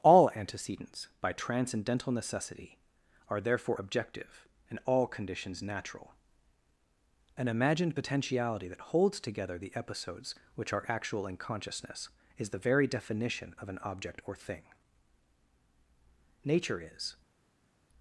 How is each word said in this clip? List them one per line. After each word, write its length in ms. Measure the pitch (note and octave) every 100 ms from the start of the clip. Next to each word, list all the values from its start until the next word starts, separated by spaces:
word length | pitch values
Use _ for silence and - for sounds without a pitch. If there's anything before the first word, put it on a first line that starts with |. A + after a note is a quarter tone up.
All 280 | D3+ F3+ C#3
antecedents, 720 | A2 G2 - - G2 - - - _
by 120 | F#2
transcendental 800 | - - A#2+ B2 A2+ G#2 B2 -
necessity, 680 | A#2+ - G2+ - - - - _ _ _ _ -
are 100 | G#2
therefore 380 | G#2+ A#2+ - A2+
objective 680 | G2 A#2+ - - - - - _ _
and 80 | A#2 -
all 220 | B2+ A#2+
conditions 520 | - F#2+ F2+ G2 F2
natural. 520 | G2 G2+ - - - _ _ _ _ _ _ _ _ _ _ _ _ -
An 120 | B2
imagined 480 | A2+ C3+ D#3+ F3
potentiality 720 | D3+ - C#3 - B2 A#2+ G#2+ F2+
that 240 | - -
holds 280 | D#3+ G3 G3
together 380 | - G#2+ F#2 F2
the 160 | G2
episodes 600 | A#2 - G#2 - F2+ C3 - _
which 200 | - A2
are 100 | G#2 -
actual 380 | A2+ - G#2+ G2
in 120 | F#2
consciousness 720 | - G#2+ - - - - - _ _ -
is 140 | G#2+
the 80 | G2
very 280 | A#2+ C#3 C3+
definition 720 | A#2 - G#2+ A#2+ - E2+ -
of 120 | G2
an 80 | F#2+
object 420 | G#2 F#2 F#2 -
or 120 | - G2
thing. 280 | - E2+ - - _ _ _ _ _ _ _ _ _ _ _ _ - _ _ _
Nature 380 | C#3 E3+ - F#2 D#2+
is 220 | - - - _ _ _ _ _ _ _ _